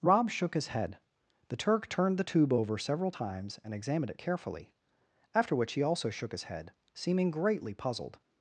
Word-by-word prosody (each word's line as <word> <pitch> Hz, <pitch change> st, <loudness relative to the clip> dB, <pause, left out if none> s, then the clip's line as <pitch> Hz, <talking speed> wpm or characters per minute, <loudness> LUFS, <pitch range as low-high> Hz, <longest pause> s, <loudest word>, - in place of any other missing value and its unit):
Rob 200 Hz, +6 st, +7 dB
shook 175 Hz, -3 st, -1 dB
his 155 Hz, -4 st, +1 dB
head. 110 Hz, -7 st, -3 dB, 0.5 s
The -, -, -5 dB
Turk 220 Hz, +1 st, +3 dB
turned 190 Hz, +1 st, +2 dB
the 195 Hz, -, +2 dB
tube 155 Hz, -8 st, +4 dB
over 110 Hz, -3 st, +2 dB
several 150 Hz, -, 0 dB
times 100 Hz, -, -6 dB
and 110 Hz, -, -9 dB
examined 140 Hz, +8 st, -2 dB
it -, -, -12 dB
carefully, 175 Hz, 0 st, -5 dB, 0.6 s
after 230 Hz, +1 st, +4 dB
which 115 Hz, -2 st, +1 dB
he 140 Hz, -, 0 dB
also 150 Hz, -5 st, +1 dB
shook -, -, -7 dB
his -, -, -5 dB
head, -, -, -10 dB, 0.2 s
seeming 180 Hz, +1 st, +1 dB
greatly 165 Hz, -, 0 dB
puzzled. 120 Hz, +2 st, -5 dB
160 Hz, 185 wpm, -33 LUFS, 115-185 Hz, 0.6 s, Rob